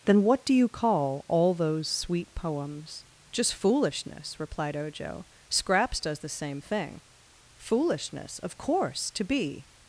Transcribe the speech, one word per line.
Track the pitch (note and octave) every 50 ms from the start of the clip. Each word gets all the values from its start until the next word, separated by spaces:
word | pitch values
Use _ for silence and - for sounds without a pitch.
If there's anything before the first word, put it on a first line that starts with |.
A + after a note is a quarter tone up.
| _
Then | - G3+ G#3 G3
what | G#3+ C4 C4 -
do | - C4+
you | B3+ B3
call | A3 - - - A#3 G#3 D#3 C#3+ C3+ C3+ C#3+ -
all | - E3 E3 E3+ F#3 F3+
those | E3+ E3 D#3 D#3 D#3 D#3
sweet | - - - - - F3 F3 E3+ - -
poems?" | - - E3 D3+ C#3+ C#3+ C#3+ D3 D3 D#3 - - - - - - _ - -
"Just | - - B3 - -
foolishness," | - - F#3+ A#3+ D4 C4 D3+ - - - - - - D3+ - - -
replied | D#3 - - - D#3 D3 D3
Ojo. | D3 D3+ D3+ D3 - - - - - F3 - - - -
"Scraps | - - - - - F#3 F#3+ A#3 - - -
does | - D#3+ D3+ -
the | - D3
same | - - D#3 C#3+ C#3
thing." | C#3+ - - G#3 G#3+ E3 - - - - - - - - - - - _ - -
"Foolishness! | - - - A3+ A#3+ D#4 F4 A3+ - - - - C3+ - - - -
Of | - F3 -
course! | - - - D#4 F#4+ - C3+ C3 - - -
To | - - G#3
be | F3+ C4+ C#4+ F#3+ C#3+ - - - - - - -